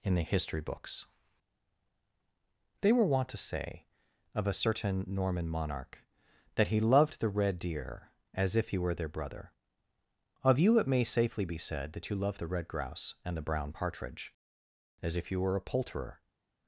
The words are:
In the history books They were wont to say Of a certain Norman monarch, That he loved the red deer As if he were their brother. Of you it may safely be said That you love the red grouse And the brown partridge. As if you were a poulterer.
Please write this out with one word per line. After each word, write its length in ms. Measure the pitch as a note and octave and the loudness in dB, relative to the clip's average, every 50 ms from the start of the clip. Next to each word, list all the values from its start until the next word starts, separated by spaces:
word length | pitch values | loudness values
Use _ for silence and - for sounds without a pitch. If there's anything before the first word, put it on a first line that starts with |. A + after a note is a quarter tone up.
| - | 0
In 120 | G2+ F#2 | 2 2
the 80 | F2 E2 | 2 2
history 380 | - - F2+ - - - D#2 | 2 2 2 2 2 -2 -4
books 440 | D2+ - - - - - - - - _ _ _ _ _ _ _ _ _ _ _ _ _ _ _ _ _ _ _ _ _ _ _ _ _ _ _ _ _ _ _ _ _ _ _ | -4 -4 -8 -8 -6 -4 -4 -4 -4 _ _ _ _ _ _ _ _ _ _ _ _ _ _ _ _ _ _ _ _ _ _ _ _ _ _ _ _ _ _ _ _ _ _ _
They 100 | - G3+ | 2 4
were 140 | A#3+ B3+ A3 | 4 6 4
wont 240 | E3 C#3 C3 B2+ - | 4 4 2 2 0
to 80 | - | -2
say 480 | - - - - C#2+ - - - - _ _ _ _ _ _ _ _ _ _ _ | -4 -2 -2 -2 -2 -4 -6 -8 -14 _ _ _ _ _ _ _ _ _ _ _
Of 140 | A2+ F#2+ | 0 0
a 60 | G2+ F#2+ | 2 2
certain 500 | - - A2+ G#2+ - - G2+ F#2+ F#2+ F#2+ | 2 2 2 0 2 0 0 0 0 -2
Norman 400 | F#2 G2 G2 F#2+ F#2+ F2+ F2 E2+ | -2 -2 0 0 0 0 0 0
monarch, 560 | E2 D#2+ D#2+ D#2 D#2 D2 C2+ C2 _ - - _ _ _ _ _ _ _ _ _ _ _ | 0 0 -2 -2 -2 -4 -6 -8 _ -18 -20 _ _ _ _ _ _ _ _ _ _ _
That 140 | - G#2+ F2+ | 0 2 4
he 100 | A2 G#2+ | 4 2
loved 400 | A2 A2+ B2+ C#3+ D#3 D3+ - - | 4 6 6 6 6 4 2 -4
the 100 | A#2 G#2+ | -2 -2
red 300 | G2 G#2 G2+ G2+ F#2 F2 | 0 2 0 0 0 -2
deer 500 | F2+ F2 D#2+ D2 B1+ B1+ A#1 - - - _ _ _ _ - | -4 -4 -4 -4 -6 -6 -10 -12 -14 -20 _ _ _ _ -2
As 220 | - F#2+ F#2+ F2+ | 0 0 2 2
if 140 | A2+ G#2+ - | 0 0 0
he 100 | - F#2 | -2 0
were 160 | F2 F2 E2+ | 0 0 -2
their 140 | E2 E2 D2+ | -2 -4 -6
brother. 420 | - D#2 D2 C#2 - - - - _ _ _ _ _ _ _ _ _ _ _ _ _ _ _ _ _ _ - | -4 -6 -6 -6 -8 -12 -14 -16 _ _ _ _ _ _ _ _ _ _ _ _ _ _ _ _ _ _ 2
Of 140 | C3 B2+ | 4 4
you 220 | B2+ E3+ G#3 A#3 A#3 | 6 6 6 6 4
it 80 | - | 4
may 160 | C3+ C3+ B2+ A#2+ | 4 2 2 2
safely 420 | - - A#2+ A#2+ A#2 - - G2 | 2 2 2 2 2 0 -4 -4
be 140 | E2+ F2 E2 | -4 -4 -4
said 340 | - - D#2+ C#2+ C2+ D#2 D#2+ | -4 -4 -2 -4 -4 -6 -8
That 160 | - - - | -10 -6 -4
you 60 | G#2 | -4
love 240 | G2 G2 G2+ G2 - | -2 -2 -2 -2 -4
the 80 | E2+ | -6
red 200 | D#2+ F2+ F2+ E2 | -4 -4 -4 -4
grouse 460 | - - D2+ C2+ C2 D2+ - - - - _ _ | -4 -4 -6 -4 -4 -4 -4 -6 -6 -6 _ _
And 140 | F2+ F2 | -4 -4
the 60 | E2 D2+ | -4 -2
brown 300 | D#2 D#2 D#2 D2 D2 | -2 -2 -2 -2 -6
partridge. 640 | - - F2+ F2 - - B1 A#1+ - - - - _ _ _ _ _ _ _ _ _ _ _ _ _ _ | -6 -4 -4 -4 -4 -6 -8 -8 -8 -12 -14 -16 _ _ _ _ _ _ _ _ _ _ _ _ _ _
As 160 | - E2+ D#2+ | -2 -2 0
if 120 | F2 - - | -2 -2 -2
you 120 | F#2 F#2 | -2 0
were 140 | F#2 F#2+ F#2+ | 0 0 0
a 60 | G2 | -2
poulterer. 600 | - - - B2+ B2+ - - D2 B1+ A1+ - _ _ _ _ _ _ _ _ _ _ | -2 -2 -2 -2 -2 -2 -6 -8 -8 -8 -12 _ _ _ _ _ _ _ _ _ _